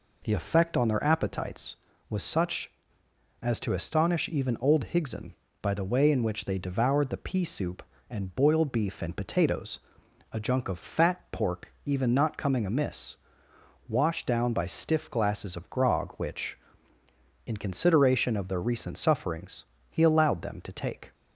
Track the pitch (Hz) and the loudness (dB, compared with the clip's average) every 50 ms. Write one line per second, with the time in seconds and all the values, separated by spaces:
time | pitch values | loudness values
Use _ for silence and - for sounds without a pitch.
0 | _ _ _ _ - 107 107 90 - - - 165 165 165 - 147 120 113 107 - | _ _ _ _ -2 -2 0 0 -2 2 2 2 2 2 0 0 2 2 2 2
1 | - 147 160 - - 123 - - - - - - - - - _ _ _ _ _ | 2 2 2 2 0 -4 -2 -4 -6 -6 -4 -6 -6 -6 -6 _ _ _ _ _
2 | _ _ 113 101 - - - 165 170 - - - - - _ _ _ _ _ _ | _ _ -2 0 0 2 2 2 0 0 -2 -8 -8 -10 _ _ _ _ _ _
3 | _ _ _ _ _ _ _ _ - 123 113 - - 127 101 87 - - - 156 | _ _ _ _ _ _ _ _ -2 -2 -2 0 0 0 0 0 0 0 2 2
4 | 165 170 175 156 - - 165 143 131 127 120 - 123 139 156 151 - - - - | 2 2 0 -2 -2 -2 -2 -2 0 0 -2 0 4 4 4 4 2 0 -2 -2
5 | 156 123 - 82 78 82 - _ _ _ _ _ - 101 98 98 95 95 120 131 | -2 -2 -6 -8 -8 -12 -14 _ _ _ _ _ -2 -2 0 0 -2 0 2 4
6 | 143 151 147 127 117 110 104 - - - 95 95 92 95 90 107 117 131 139 147 | 4 4 4 4 0 0 -2 -2 -2 -2 -2 -2 -2 -4 0 2 2 2 2 2
7 | 143 127 - - _ - - 190 180 - - - 98 87 90 - - _ _ _ | 0 0 -4 -6 _ -4 -2 -2 0 0 0 -2 -2 -4 -4 -8 -14 _ _ _
8 | _ _ 123 107 98 92 - - 139 151 160 160 160 139 - 117 107 95 - - | _ _ -6 -4 -4 -4 0 2 4 4 4 4 0 0 0 0 -2 -2 -2 -4
9 | 87 85 85 - 85 - - 180 175 - 87 80 - - - - _ _ _ - | -6 -6 -4 -6 -6 -2 2 2 2 2 2 -2 -4 -8 -10 -10 _ _ _ -20
10 | _ _ _ _ - _ - 110 104 - 127 131 127 - 92 - - - - - | _ _ _ _ -18 _ -8 -4 -2 0 -2 0 0 -4 -6 -6 -8 -6 2 2
11 | 160 175 185 - _ _ - - 110 90 87 - - - _ _ _ 143 143 131 | 2 2 2 -2 _ _ -4 -2 0 0 0 -4 -8 -20 _ _ _ -4 -2 0
12 | 131 117 120 135 147 156 - - - 139 131 123 107 95 107 143 143 95 - - | 2 2 4 2 2 0 -2 -2 -2 0 0 0 0 0 -2 -2 -2 -4 -6 -8
13 | - - - _ _ _ _ _ _ _ _ - - - _ _ _ - 107 120 | -8 -8 -10 _ _ _ _ _ _ _ _ -20 -20 -20 _ _ _ -4 0 0
14 | 147 165 160 - - - 120 117 120 120 113 98 85 95 - - - - 156 151 | 0 0 0 -2 -2 0 0 2 2 0 0 0 -2 -2 -4 -6 -2 -2 -2 -2
15 | - - - 120 107 101 107 - - 95 - 101 92 _ - 127 131 123 90 78 | -2 -2 0 0 2 2 0 -2 -4 -6 -6 -8 -8 _ -2 0 2 2 2 0
16 | 80 87 - - 87 76 - - - - - _ _ _ _ _ _ _ _ _ | -2 -6 -6 -6 -6 -4 -4 -6 -8 -10 -10 _ _ _ _ _ _ _ _ _
17 | _ _ _ _ _ _ _ _ _ - 113 104 - 101 92 - - 180 165 151 | _ _ _ _ _ _ _ _ _ -8 -6 -4 -4 -2 -2 2 4 4 6 6
18 | 139 131 131 - - 127 113 104 92 95 95 92 90 120 120 - - 90 80 - | 6 6 4 2 2 0 0 -2 -2 -2 -2 -2 0 0 0 -2 -2 -2 -2 2
19 | - 160 151 - - 90 82 80 95 92 - - - _ _ _ _ _ _ - | 4 4 2 2 0 -4 -4 -4 -6 -10 -10 -10 -10 _ _ _ _ _ _ 4
20 | 160 160 156 156 156 147 101 87 82 82 82 90 - - - - - - - - | 4 4 6 4 4 4 2 -2 -4 -8 -8 -8 -10 -10 -8 -6 -6 -6 -6 -8
21 | - - _ _ _ _ _ | -16 -20 _ _ _ _ _